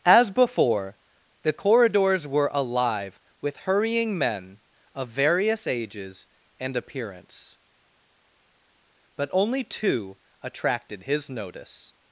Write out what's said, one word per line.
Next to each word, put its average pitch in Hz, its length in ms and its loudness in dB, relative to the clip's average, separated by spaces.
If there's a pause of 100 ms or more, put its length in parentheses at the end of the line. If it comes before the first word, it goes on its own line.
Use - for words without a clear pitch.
As 208 260 8
before, 120 640 2 (460)
the 156 100 0
corridors 196 720 4
were 143 240 2
alive 120 680 -2 (200)
with - 280 -6
hurrying 220 500 0
men 104 420 -4 (360)
of 131 140 -6
various 175 580 0
ages 107 580 -6 (340)
and 131 160 -6
appearance, 107 840 -8 (1600)
but 143 160 -4
only 226 320 0
two 113 540 -2 (240)
attracted 120 640 -4
his 143 260 -2
notice. 101 640 -10 (180)